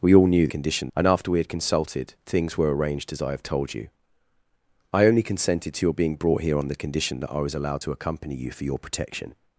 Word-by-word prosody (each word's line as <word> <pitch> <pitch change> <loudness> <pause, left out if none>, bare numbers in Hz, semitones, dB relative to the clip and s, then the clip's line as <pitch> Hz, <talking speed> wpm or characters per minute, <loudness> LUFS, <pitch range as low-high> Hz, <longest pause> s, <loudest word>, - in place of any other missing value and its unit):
We 90 +1 +8
all 95 -1 +11
knew 90 -3 +5
condition, 75 -1 -2
and 85 +3 +3
after 90 -1 +3
we 85 - +3
had 80 - -3
consulted, 80 -6 -2
things 85 -3 -1
were 75 -3 +2
arranged 75 -1 -2
as - - -5
I 70 - -2
have 70 - -7
told 70 0 -3
you. - - -9 1.1
I 105 +2 +7
only 115 +1 +6
consented 90 -4 -1
to - - 0
your - - +3
being 80 -3 0
brought 80 +1 +1
here 75 -3 +1
on 70 - -4
the 70 - -4
condition 75 -3 -3
that - - -7
I 75 - -3
was 70 +1 -3
allowed 70 -1 -4
to - - -5
accompany 75 -3 -7
you 65 -1 -7
for 65 - -9
your 70 -1 -2
protection. - - -7
80 Hz, 240 wpm, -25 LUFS, 70-85 Hz, 1.1 s, all